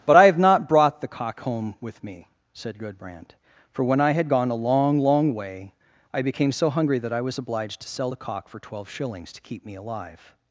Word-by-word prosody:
"But 145 - +8
I 195 - +12
have 185 -3 +4
not 190 -4 +5
brought 150 -1 +4
the 130 - -7
cock 115 -2 -9
home 110 -5 -6
with 115 -3 -13
me," 90 -4 -16 0.2
said 110 -3 -12
Gudbrand; 95 -5 -15 0.4
"for 130 - -3
when 135 +2 +2
I 145 +1 +3
had 165 -1 -1
gone 125 -3 +1
a 120 - -2
long, 135 +5 +1
long 145 0 +2
way, 95 -2 -12 0.4
I 135 - -2
became 135 +1 -1
so 165 +4 0
hungry 150 -4 0
that 115 0 -7
I 120 - -2
was 130 +1 -5
obliged 110 -5 -7
to - - -13
sell 130 -1 -5
the 130 - -10
cock - - -10
for - - -16
twelve 100 -2 -13
shillings 110 - -9
to - - -17
keep - - -14
me 105 -2 -14
alive." 95 -4 -13
125 Hz, 230 wpm, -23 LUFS, 110-145 Hz, 0.4 s, I